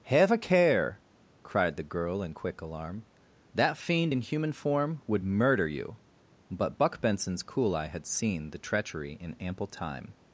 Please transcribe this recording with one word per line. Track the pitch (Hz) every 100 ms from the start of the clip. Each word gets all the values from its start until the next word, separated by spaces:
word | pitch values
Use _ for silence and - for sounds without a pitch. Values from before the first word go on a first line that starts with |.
"Have | - 135 190
a | 233
care!" | - 180 175 107 67 - _ _ _ _
cried | - 101 90 76
the |
girl | 76 85 85 98
in | 87
quick | 78 92 -
alarm. | 82 80 80 101 110 _ _ _ _
"That | - 147 151
fiend | - 165 165
in | 131
human | 113 151 156
form | 143 147 143 147 156 -
would | 104
murder | 95 101 127 120 80
you!" | 73 - - _ _ _ _ _
But | 92 98 -
Buck | 156 -
Benson's | 117 98 - 90
cool | - - 113 82
eye | 78
had | 82
seen | - - 113 85 78
the | 76
treachery | - 104 - 80 71
in | 78 85 -
ample | 92 92 101
time. | - 82 67 - - _